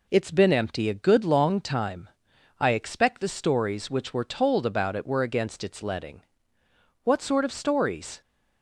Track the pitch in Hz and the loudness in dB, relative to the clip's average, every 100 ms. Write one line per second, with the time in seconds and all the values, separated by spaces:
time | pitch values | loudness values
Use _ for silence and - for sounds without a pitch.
0 | _ 190 - 160 196 131 110 - 107 101 | _ 0 2 4 6 4 0 -2 -2 0
1 | - 226 196 143 147 196 - 135 104 90 | 4 4 4 4 4 0 -2 -4 -2 -8
2 | - _ _ _ _ _ 131 113 - - | -16 _ _ _ _ _ 2 2 -4 0
3 | 247 - 196 - 170 131 107 104 - 135 | 0 0 -8 -2 0 0 0 -4 -4 -6
4 | - 127 120 - 269 240 117 104 98 98 | -4 -6 -6 0 0 2 0 0 -2 -4
5 | - 135 127 117 110 - 98 - 104 92 | -2 -2 0 -2 -4 -6 -12 -8 -6 -6
6 | 78 71 _ _ _ _ _ _ _ _ | -8 -18 _ _ _ _ _ _ _ _
7 | - 285 - 277 269 - 294 294 151 82 | -2 -2 0 -2 -2 -4 -2 0 -2 -4
8 | - - _ _ _ _ | -12 -16 _ _ _ _